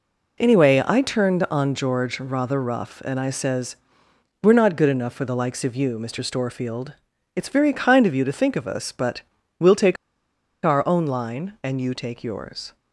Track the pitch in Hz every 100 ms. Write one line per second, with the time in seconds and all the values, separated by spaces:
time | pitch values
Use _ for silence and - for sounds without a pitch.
0 | _ _ _ _ 240 214 143 135 - 220
1 | 277 226 190 180 185 151 139 131 135 127
2 | 127 - 135 131 123 139 123 120 - -
3 | - 131 135 131 139 127 123 - _ _
4 | _ _ _ _ 208 233 214 160 151 131
5 | 120 - 131 123 123 - 135 117 139 113
6 | 113 - 123 131 123 - 120 117 127 -
7 | _ _ _ - - 269 294 269 - 262
8 | 208 131 131 - 277 170 113 - - -
9 | 123 - _ _ _ _ 170 196 196 -
10 | _ _ _ _ _ _ 165 143 165 175
11 | 156 127 117 123 190 214 135 135 127 127
12 | 120 120 120 98 67 - - _ _